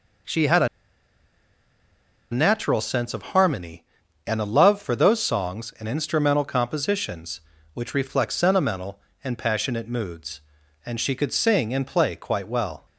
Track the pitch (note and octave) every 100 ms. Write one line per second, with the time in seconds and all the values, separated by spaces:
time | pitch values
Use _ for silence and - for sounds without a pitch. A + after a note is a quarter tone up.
0 | _ _ - E3 D3 E3+ B2+ _ _ _
1 | _ _ _ _ _ _ _ _ _ _
2 | _ _ _ A#2+ E3 G#3+ - A#2+ - B2+
3 | A#2+ G#2+ - F#3+ F#3 A2 E2+ E2 _ _
4 | _ _ - A2 G#2 A#2+ F#3 G3+ - A#2
5 | E3 A3+ - A2+ F#2 G2 - - A2 C#3
6 | - D#3+ D3 D3 C#3 C3 A#2+ D3+ C#3 G3+
7 | - E2+ E2 - _ _ _ - A#2+ C#3
8 | C3+ C#3 A#2 - F3+ G3 C3 F#2+ F#2 -
9 | _ _ C3+ A#2+ A#2 A2 - A#2 A2 A#2+
10 | G2 E2+ - - _ _ _ _ - A#2
11 | - B2+ C#3 - A3+ G3+ A2 C3 C3+ F3
12 | B2 E2+ - G#2 G2 B2 G2 D#2 _